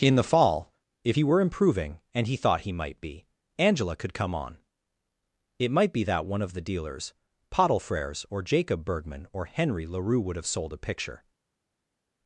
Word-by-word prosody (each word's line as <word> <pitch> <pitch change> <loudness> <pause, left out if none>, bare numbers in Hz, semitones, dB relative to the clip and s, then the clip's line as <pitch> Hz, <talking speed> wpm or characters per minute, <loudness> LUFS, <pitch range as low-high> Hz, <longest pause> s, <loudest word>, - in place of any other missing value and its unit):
In 135 -1 +8
the 120 - +6
fall 165 0 +4 0.3
if 115 +1 +1
he 150 - +4
were 170 +6 +6
improving, 165 - +2 0.2
and 120 -1 +1
he 135 - 0
thought - - +3
he 100 - -7
might 80 -5 -7
be, - - -12 0.3
Angela 165 - +3
could - - -7
come - - -3
on. - - -7 1.0
It 125 +1 +1
might 205 +5 +4
be 115 -3 0
that 105 - 0
one 100 +2 -3
of 90 -3 -5
the 90 -3 -9
dealers, 90 -5 -6 0.4
Pottle - - +4
Frères 70 +2 -5
or 100 -1 -4
Jacob 145 - +1
Bergman 80 -3 -6
or 95 -3 -5
Henry 120 - -2
LaRue 95 +8 0
would 90 -4 -5
have 85 - -8
sold 80 -1 -2
a - - -9
picture. - - -7
100 Hz, 185 wpm, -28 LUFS, 85-135 Hz, 1.0 s, In